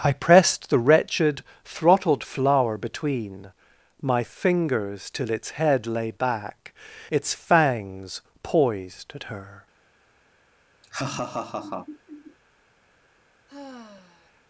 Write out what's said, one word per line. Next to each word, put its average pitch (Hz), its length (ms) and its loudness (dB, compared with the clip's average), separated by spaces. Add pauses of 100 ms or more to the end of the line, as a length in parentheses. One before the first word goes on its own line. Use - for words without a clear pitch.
I 143 100 4
pressed - 580 6
the 139 80 4
wretched, 147 640 2 (200)
throttled 165 600 2
flower 131 520 0
between 104 760 -6 (500)
My 123 220 0
fingers, 131 880 -2
till 120 180 -6
its 113 220 -4
head 139 340 0
lay 113 240 -4
back, 113 640 -6 (360)
its - 220 -2
fangs 107 880 0 (220)
Poised 107 720 -2
at - 100 -14
her. 98 360 -14 (4000)